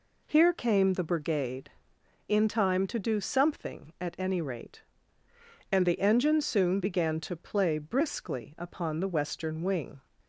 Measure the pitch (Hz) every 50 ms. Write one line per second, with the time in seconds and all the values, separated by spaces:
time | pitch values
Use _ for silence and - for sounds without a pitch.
0 | _ _ _ _ _ _ - 302 330 349 349 - - 240 214 196 190 190 185 -
1 | 170 160 180 160 147 - 156 147 135 120 127 131 - - - - _ _ _ _
2 | _ _ _ _ _ - 214 214 220 208 - 233 202 190 185 185 196 185 - 226
3 | 185 226 220 208 - - - 262 277 320 285 - - 131 127 - - 147 - _
4 | 180 175 - - 185 185 185 180 160 139 123 117 - - - - _ _ _ _
5 | _ _ _ _ _ _ _ _ - - - _ - _ - 190 185 175 170 -
6 | 190 202 226 247 262 302 311 311 285 - - 208 185 175 185 202 180 175 170 185
7 | 165 160 156 160 - - 175 - - - - 202 196 170 156 156 151 - - 262
8 | 330 - - - _ - 147 123 117 - 147 - 175 - - - 175 160 156 160
9 | 185 196 175 156 147 - - - - 160 160 160 170 190 196 175 135 120 - 135
10 | _ _ _ _ _